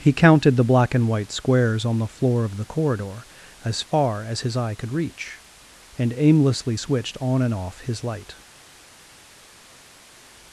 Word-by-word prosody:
He 145 - +5
counted 155 -3 +6
the 130 - +4
black 125 +1 +3
and 120 -2 +2
white 105 -3 -3
squares 120 -3 +1
on 115 -1 -1
the 110 - -2
floor 120 +1 -1
of 100 -3 -6
the 105 - -7
corridor 115 -7 -4 0.4
as 115 -1 -3
far 130 -9 -1
as 115 +1 -6
his 125 -1 -4
eye 115 -3 -3
could 110 +2 -10
reach, 155 +1 -7 0.5
and 120 -2 -1
aimlessly 140 -6 +3
switched 115 +2 -4
on 130 0 0
and 120 -2 0
off 95 -1 -9
his 115 -4 -7
light. 110 -4 -9
120 Hz, 160 wpm, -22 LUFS, 110-130 Hz, 0.5 s, counted